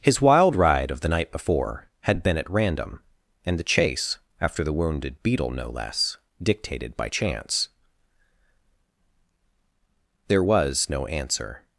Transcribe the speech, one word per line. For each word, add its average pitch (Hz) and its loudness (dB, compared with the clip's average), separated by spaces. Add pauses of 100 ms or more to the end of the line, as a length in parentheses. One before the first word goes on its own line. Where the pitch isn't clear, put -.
His - 4
wild 147 6
ride 73 4
of 69 -8
the 78 -2
night 82 -2
before 65 -4 (140)
had 92 0
been 85 2
at 76 -6
random, 92 -2 (440)
and 90 0
the 80 -4
chase - 0 (220)
after 82 -2
the 76 0
wounded 76 -2
beetle 107 0
no 62 -6
less 58 -6 (240)
dictated 67 -4
by 55 -6
chance. - -4 (2500)
There 98 4
was 90 2
no 69 -4
answer. 64 -6 (140)